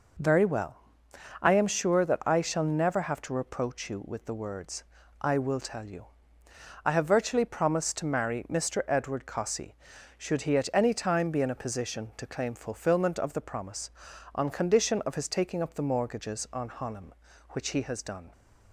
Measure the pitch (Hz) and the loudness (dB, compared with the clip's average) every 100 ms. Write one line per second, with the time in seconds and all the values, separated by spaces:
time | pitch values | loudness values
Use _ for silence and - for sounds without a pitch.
0 | _ - 156 160 202 127 85 - - _ | _ -2 6 6 6 2 -2 -8 -20 _
1 | _ - - - - 196 208 - 185 175 | _ -20 -18 -6 2 2 2 0 2 2
2 | 170 139 - 165 165 170 156 156 170 185 | 2 0 2 0 0 -2 -2 0 0 0
3 | 160 147 - 131 127 - 123 - - 101 | -4 -6 -4 -6 -4 -6 -6 -6 -8 -8
4 | - 113 - 110 104 98 85 - - - | -8 -10 -8 -6 -6 -8 -10 -14 -14 -20
5 | - - 143 143 131 135 - 117 104 90 | -20 -4 0 2 0 -2 -4 -10 -10 -12
6 | - _ _ - - - - - - 160 | -16 _ _ -20 -20 -20 -20 -2 2 2
7 | 156 214 - 247 233 - 156 160 - - | 6 4 6 0 0 2 2 2 0 -2
8 | 156 135 117 120 - 165 - 135 - 139 | 0 2 2 -2 0 -2 0 -2 2 2
9 | 131 135 - - 107 - - - - - | 2 -6 -4 -4 -4 -6 -8 -16 -20 -20
10 | - - - 147 156 143 - 196 233 220 | -20 -16 -2 0 4 2 4 4 4 2
11 | 185 170 170 156 131 123 127 123 117 117 | 2 2 2 2 2 0 -4 -2 -2 -4
12 | 110 - 127 - 123 117 - 110 165 180 | -8 -10 -10 -4 -4 -4 -8 0 4 4
13 | 185 165 147 151 - 113 95 98 - - | 4 0 -2 -4 -4 -8 -6 -10 -12 -14
14 | - - - - 143 - 180 220 - 214 | -18 -18 -8 -2 -2 0 4 6 6 0
15 | 214 160 - - 180 180 165 - 143 123 | 0 -4 -2 -2 0 -2 -4 -2 0 2
16 | 120 110 110 107 - 127 117 - 120 104 | 0 -4 -6 -6 -6 -6 -6 -6 -8 -8
17 | 82 - - - - 135 - 143 131 120 | -14 -20 -20 -20 -8 -6 -2 -2 -2 -6
18 | - 95 87 - _ _ - | -6 -10 -12 -20 _ _ -20